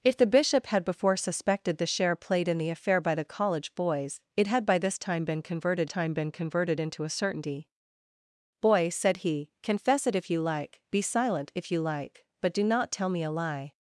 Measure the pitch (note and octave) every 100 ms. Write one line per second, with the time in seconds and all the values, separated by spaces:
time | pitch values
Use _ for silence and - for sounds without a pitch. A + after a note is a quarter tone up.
0 | B3+ B3 A#3 B3+ D4+ C4+ - G3+ F3 F3
1 | F#3+ F#3+ - E3 - G3 - E3 E3+ -
2 | F3+ E3+ - F#3 F3 E3 D#3+ E3 - F#3
3 | E3+ D#3 D3 - G3+ E3 - - F3 D3
4 | C#3 - _ - G3+ B3+ G#3 F#3 F#3+ -
5 | - E3+ E3 D#3 - E3+ F3 F3+ D#3 G3
6 | D#3+ D#3+ D3+ - E3 F3 F3 D#3+ D#3 -
7 | D#3 - G3 D#3 D3+ C#3+ - _ _ _
8 | _ _ _ _ _ _ A3 G3+ E3+ -
9 | G3 F#3 F3+ D3+ D3 _ - G#3 - C#4
10 | C4 F#3+ - E3 D#3+ D3+ - - _ G3+
11 | G3+ A#3 B3 E3+ C#3+ F#3+ - E3+ D#3+ D3+
12 | C#3 - _ _ F#3 F#3 G#3 A#3 - -
13 | F#3 F3+ D#3 D#3 E3 C#3+ C#3+ _